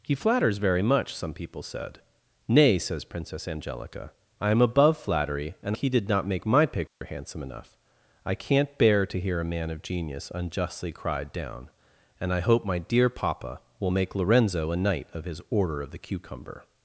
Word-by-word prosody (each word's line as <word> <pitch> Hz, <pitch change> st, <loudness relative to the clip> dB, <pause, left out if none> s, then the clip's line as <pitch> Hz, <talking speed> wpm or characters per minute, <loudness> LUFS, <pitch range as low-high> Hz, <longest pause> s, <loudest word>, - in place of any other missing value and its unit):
"He 145 Hz, -, 0 dB
flatters 220 Hz, -, +2 dB
very 95 Hz, -3 st, +2 dB
much," 135 Hz, +7 st, +2 dB
some -, -, -6 dB
people -, -, -10 dB
said. -, -, -9 dB, 0.5 s
"Nay!" 135 Hz, -11 st, +7 dB
says -, -, -4 dB
Princess 85 Hz, -1 st, -9 dB
Angelica, 75 Hz, -7 st, -8 dB, 0.3 s
"I 105 Hz, 0 st, +1 dB
am 110 Hz, +3 st, +5 dB
above 140 Hz, +6 st, +6 dB
flattery, 75 Hz, -, -2 dB
and 105 Hz, +2 st, -3 dB
he 135 Hz, -, 0 dB
did 120 Hz, -5 st, +1 dB
not 100 Hz, -2 st, +2 dB
make 95 Hz, +2 st, -3 dB
my 145 Hz, +8 st, +7 dB
picture 90 Hz, -, -6 dB
handsome -, -, -9 dB
enough. 65 Hz, -2 st, -13 dB, 0.5 s
I -, -, -1 dB
can't 140 Hz, 0 st, +1 dB
bear 105 Hz, -3 st, +6 dB
to 95 Hz, -1 st, -4 dB
hear 90 Hz, -2 st, -1 dB
a 85 Hz, 0 st, -3 dB
man 80 Hz, -1 st, -4 dB
of 80 Hz, -1 st, -8 dB
genius 80 Hz, -6 st, -6 dB
unjustly 90 Hz, -1 st, -4 dB
cried 70 Hz, -1 st, -5 dB
down, -, -, -8 dB, 0.5 s
and 90 Hz, 0 st, -2 dB
I 90 Hz, -, +1 dB
hope 115 Hz, +5 st, +4 dB
my 90 Hz, -3 st, -1 dB
dear 120 Hz, +9 st, +3 dB
papa 125 Hz, -, -5 dB, 0.2 s
will 95 Hz, -2 st, -1 dB
make 95 Hz, 0 st, 0 dB
Lorenzo 95 Hz, -5 st, +3 dB
a 85 Hz, -, -1 dB
knight 90 Hz, -6 st, 0 dB
of 85 Hz, +1 st, -9 dB
his 85 Hz, -1 st, -7 dB
Order 90 Hz, -, 0 dB
of 70 Hz, -, -10 dB
the -, -, -12 dB
Cucumber." -, -, -10 dB
95 Hz, 190 wpm, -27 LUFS, 85-115 Hz, 0.5 s, Nay